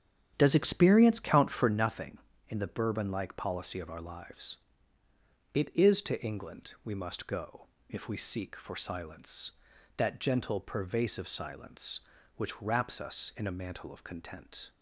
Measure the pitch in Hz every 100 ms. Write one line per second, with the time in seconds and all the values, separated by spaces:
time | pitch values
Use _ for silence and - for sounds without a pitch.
0 | _ _ _ - 143 160 - - 175 214
1 | 233 226 - 147 139 - 120 107 110 -
2 | 67 - _ _ _ 107 98 - 113 110
3 | 101 95 95 - 101 90 - 95 80 82
4 | 85 87 - - - - _ _ _ _
5 | _ _ _ _ _ - 151 - 202 196
6 | - 131 113 104 82 87 - - 117 98
7 | 90 - - 92 76 - - _ _ 104
8 | - 101 - 117 95 - - 92 - 90
9 | 80 80 - - - _ _ - _ -
10 | 110 - - 127 - 101 - 110 92 117
11 | 117 - 87 - 76 69 - - - -
12 | - - _ - 107 - 101 120 120 -
13 | 71 - - - 104 90 90 87 78 -
14 | - 85 - 92 - - - _